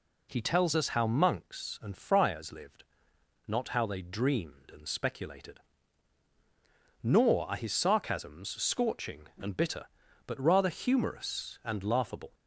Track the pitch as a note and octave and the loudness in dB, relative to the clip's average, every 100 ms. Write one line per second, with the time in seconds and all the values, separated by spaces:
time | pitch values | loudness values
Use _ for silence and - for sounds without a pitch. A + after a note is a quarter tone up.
0 | _ _ _ A#2+ - F3 F3 D#3+ C#3+ A#2+ | _ _ _ -4 2 2 4 0 0 2
1 | A2+ A#2+ F3+ F#2 _ - - - G#2 F#2 | 2 4 4 2 _ -12 -12 -10 -10 -10
2 | - G3 C3+ D#2 D#2 D#2 C#2+ _ - _ | 2 4 4 0 -8 -12 -14 _ -20 _
3 | _ _ _ _ - A2 - B2+ A2 F#2+ | _ _ _ _ -2 -2 0 0 0 -2
4 | F2 G#2 C3 C3 D#2+ C2+ - D#2 D2+ - | -6 0 2 2 -2 -14 -20 -14 -8 -4
5 | B2+ - E2 C#2+ - C#2+ _ _ _ _ | -4 -4 -10 -10 -14 -18 _ _ _ _
6 | _ _ _ _ _ _ _ _ _ _ | _ _ _ _ _ _ _ _ _ _
7 | A#2 F3 B3+ F#2 E2 G2+ A2+ - F3+ G#3 | 4 6 6 4 0 -4 -2 0 2 2
8 | - F2 D2+ D#2 F#2 - - - A#3+ - | 0 -4 -4 -10 -10 -4 -2 0 0 -2
9 | - D2+ - - G#2 F#2+ E3 - - _ | -8 -10 -16 -8 -6 -2 -2 -2 -10 _
10 | _ _ - A#2 C3+ F#3+ F#3+ - - C4 | _ _ -8 0 4 4 4 -2 2 2
11 | C3+ - - - - - A#2+ G#2+ G2 A#2+ | 2 -4 -8 -8 -10 -10 -4 -2 2 2
12 | A#2+ D2 - _ | 0 -6 -10 _